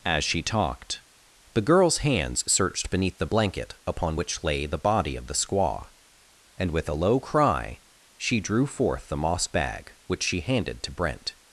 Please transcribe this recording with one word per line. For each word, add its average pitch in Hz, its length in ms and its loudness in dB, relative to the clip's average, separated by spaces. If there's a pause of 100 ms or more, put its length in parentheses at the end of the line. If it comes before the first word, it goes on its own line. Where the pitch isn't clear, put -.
As 78 180 2
she - 180 0
talked, - 600 -2 (520)
the 113 80 2
girl's 165 380 6
hands 82 520 0
searched - 380 0
beneath 92 280 0
the 87 80 -2
blanket 95 500 -2 (100)
upon 82 320 -2
which - 280 -4
lay 73 220 0
the 76 120 -4
body 82 380 0
of 62 120 -10
the - 60 -8
squaw 76 540 0 (680)
and 90 140 0
with 78 180 0
a 78 40 -2
low 92 260 2
cry 87 600 0 (380)
she - 240 0
drew 113 260 2
forth 90 420 -2
the 76 80 -2
moss 80 300 0
bag 67 460 -4 (140)
which 92 160 -2
she 90 180 -2
handed 80 420 -2
to - 80 -10
Brent. 73 440 -4 (180)